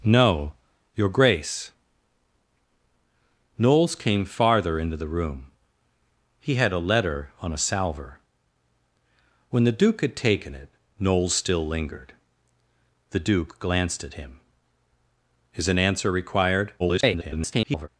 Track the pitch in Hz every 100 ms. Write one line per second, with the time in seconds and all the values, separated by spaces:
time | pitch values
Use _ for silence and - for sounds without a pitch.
0 | 107 120 120 80 73 - _ _ _ -
1 | 101 92 131 85 71 - - _ _ _
2 | _ _ _ _ _ _ _ _ _ _
3 | _ _ _ _ _ - 117 151 165 -
4 | 117 101 95 - 117 113 90 80 82 78
5 | 78 85 82 67 67 _ _ _ _ _
6 | _ _ _ _ - 127 113 90 87 113
7 | 95 71 71 _ 90 76 - 101 92 73
8 | 67 - _ _ _ _ _ _ _ _
9 | _ _ _ _ _ 123 120 113 214 220
10 | 143 - 120 95 73 67 71 _ _ _
11 | 95 92 90 - - 87 78 80 76 64
12 | 64 - _ _ _ _ _ _ _ _
13 | _ 98 85 95 80 - 92 90 90 -
14 | 73 - 67 65 _ _ _ _ _ _
15 | _ _ _ _ _ - 85 92 95 95
16 | 104 92 90 101 92 95 104 _ 90 90
17 | 123 82 78 78 82 120 110 143 78